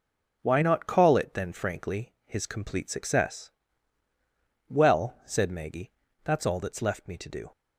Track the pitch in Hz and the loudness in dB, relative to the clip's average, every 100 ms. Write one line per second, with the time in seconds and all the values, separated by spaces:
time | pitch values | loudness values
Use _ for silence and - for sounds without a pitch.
0 | _ _ _ _ 120 131 165 160 - - | _ _ _ _ 2 4 4 0 2 6
1 | 175 117 - - 90 - 101 82 - 98 | 8 6 2 -6 -8 -6 -6 -6 -6 -6
2 | 117 _ _ 107 - - 98 95 - - | -6 _ _ -6 -6 -8 -4 -6 -4 -8
3 | - 135 - - - _ _ _ _ _ | 0 0 0 -6 -18 _ _ _ _ _
4 | _ _ _ _ _ _ _ 131 151 82 | _ _ _ _ _ _ _ 4 4 4
5 | - - - - 92 90 78 82 - _ | 0 -10 -6 -2 -2 -2 -10 -10 -14 _
6 | _ _ - 156 - 90 98 - 110 98 | _ _ -6 -2 -2 -4 -6 -4 -4 -4
7 | - 85 - 67 55 _ _ | -10 -14 -10 -12 -12 _ _